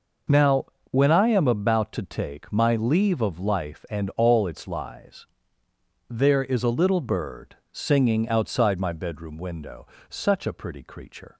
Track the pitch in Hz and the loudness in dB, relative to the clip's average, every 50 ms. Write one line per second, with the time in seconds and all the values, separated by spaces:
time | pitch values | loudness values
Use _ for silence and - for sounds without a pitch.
0 | _ _ _ _ _ - 139 147 147 143 135 135 - _ _ _ _ _ - 135 | _ _ _ _ _ 2 4 4 6 4 2 2 -2 _ _ _ _ _ 2 2
1 | 139 143 156 180 214 240 226 196 151 131 117 104 101 113 113 113 107 _ - - | 4 6 4 4 4 4 2 2 4 2 0 2 2 2 2 2 0 _ -4 -8
2 | 101 - - - 92 73 71 73 - - 104 107 117 117 117 110 110 120 147 185 | -8 -6 -4 -4 -4 -4 -6 -10 -10 -4 0 2 2 2 2 2 0 0 2 2
3 | 208 208 180 131 117 101 82 82 92 104 101 90 78 76 - - - - 107 104 | 2 0 0 0 -2 -2 -2 -2 -2 0 0 0 -2 -6 -10 -14 -12 -6 -4 -4
4 | 101 95 - - 117 117 120 113 104 90 80 - - 95 87 80 69 62 60 58 | -4 -2 0 2 2 4 4 4 2 -2 -4 -8 -10 -8 -6 -6 -6 -8 -12 -16
5 | - - - - - _ _ _ _ _ _ _ _ _ _ _ _ _ _ _ | -20 -20 -20 -20 -20 _ _ _ _ _ _ _ _ _ _ _ _ _ _ _
6 | _ _ 117 110 131 143 139 139 131 131 131 117 113 120 120 135 175 190 190 180 | _ _ -2 2 4 4 4 2 0 0 -2 0 2 0 2 2 2 2 2 0
7 | 135 110 107 87 78 69 64 58 - _ - _ _ _ _ - - - 147 143 | 0 -2 -2 -2 -2 -6 -10 -14 -18 _ -20 _ _ _ _ -16 0 2 2 4
8 | 131 117 113 110 113 113 113 113 104 - - - 117 104 98 87 95 90 85 78 | 4 4 2 0 0 0 0 0 0 -2 0 0 2 2 2 0 -2 -4 -4 -4
9 | 92 87 80 76 82 80 78 80 90 90 85 82 73 67 62 58 62 _ - - | -6 -8 -8 -8 -10 -12 -10 -8 -8 -8 -8 -8 -10 -12 -14 -16 -18 _ -20 -20
10 | - _ - - - 202 196 - - - - - - 92 69 71 67 - - - | -20 _ -14 -4 0 0 0 0 -2 -8 -8 -6 -10 -10 -10 -10 -14 -16 -16 -16
11 | 67 - - - - - _ | -16 -16 -18 -18 -20 -18 _